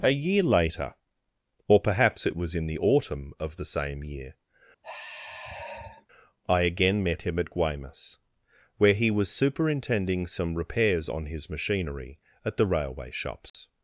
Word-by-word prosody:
A 130 - +6
year 180 +9 +2
later, 85 - +1 0.7
or - - +9
perhaps - - +2
it - - 0
was 85 0 -4
in 80 -1 -2
the 80 -1 -5
autumn 70 -3 +1
of 80 +2 -7
the 90 - -7
same 70 0 -4
year, 70 -3 -11 2.1
I 90 0 +4
again 95 +3 +3
met 90 0 -1
him 90 0 -2
at - - -4
Guaymas, 70 -4 -4 0.6
where 100 -1 +7
he 115 +1 +2
was 105 -3 +1
superintending 125 - 0
some 85 -4 -1
repairs 85 -1 +1
on 80 -1 -5
his 80 -1 -8
machinery 75 -5 -4 0.2
at - - -4
the - - +4
railway 70 -4 -3
shops. - - -7
85 Hz, 145 wpm, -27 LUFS, 75-100 Hz, 2.1 s, or